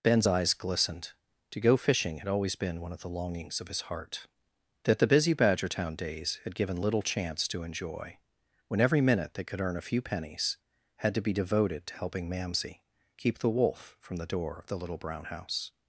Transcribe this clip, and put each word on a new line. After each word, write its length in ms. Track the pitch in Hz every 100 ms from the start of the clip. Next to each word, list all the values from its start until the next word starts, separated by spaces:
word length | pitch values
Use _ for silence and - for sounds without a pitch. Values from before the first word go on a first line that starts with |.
Ben's 240 | 117 113 104
eyes 280 | 90 87
glistened. 580 | - 92 90 - 85 - _ _ _ _
To 100 | 107
go 160 | 117 131
fishing 440 | - 131 87 78
had 80 | 98
always 280 | 101 98 -
been 240 | 92 85
one 140 | 85
of 80 | 87
the 80 | 87
longings 500 | 87 90 85 78 -
of 80 | 87
his 140 | 85
heart 460 | - 82 80 - - _ _ _ _ _
that 140 | - 110
the 100 | 110
busy 260 | 143 156
Badgertown 640 | 151 113 92 92 - 85 80
days 420 | 82 80 78 - -
had 100 | 92
given 240 | 95 87
little 220 | 104 110
chance 440 | - - 87 80 -
to 160 | 90
enjoy, 540 | 82 80 87 78 80 - _ _ _ _ _
when 120 | 107
every 220 | 127 151
minute 320 | 131 107 80
they 100 | -
could 160 | 92 95
earn 160 | 92 87
a 60 |
few 180 | - 120
pennies 560 | - 92 78 80 - - _ _ _ _
had 160 | 110 104
to 60 |
be 120 | 104
devoted 520 | 95 92 107 101 78 -
to 100 | -
helping 340 | 90 95 87
Mamsie 520 | 90 92 87 - - _ _ _ -
keep 220 | 120 -
the 100 | 120
wolf 480 | 113 117 - - _
from 200 | - 87
the 80 | 82
door 320 | 92 80 80
of 100 | -
the 100 | 95
little 200 | 87 82
brown 280 | 80 80
house. 480 | 80 82 - - - _